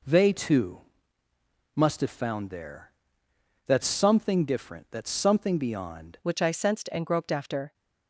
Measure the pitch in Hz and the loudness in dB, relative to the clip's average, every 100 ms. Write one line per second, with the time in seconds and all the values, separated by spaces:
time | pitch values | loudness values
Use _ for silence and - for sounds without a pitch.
0 | - 170 202 185 - 139 92 90 _ _ | 4 6 6 2 2 2 2 -8 _ _
1 | _ _ _ _ _ _ _ - 151 - | _ _ _ _ _ _ _ 2 2 2
2 | 131 - 117 107 98 90 78 73 - _ | -6 -4 -6 -6 -8 -10 -12 -16 -20 _
3 | _ _ _ _ _ _ - 127 - - | _ _ _ _ _ _ 0 0 2 2
4 | 202 220 - 190 139 127 - 85 - 113 | 4 4 2 0 0 -2 -6 -16 -10 -10
5 | - - 196 208 208 175 123 104 90 82 | -6 0 2 2 0 -2 -2 -4 -8 -12
6 | 80 - 175 170 165 165 202 214 - 170 | -16 -8 -6 -2 -2 0 0 -2 -4 -6
7 | 165 170 - 151 - 143 139 _ _ _ | -2 -4 -2 -6 -4 -6 -6 _ _ _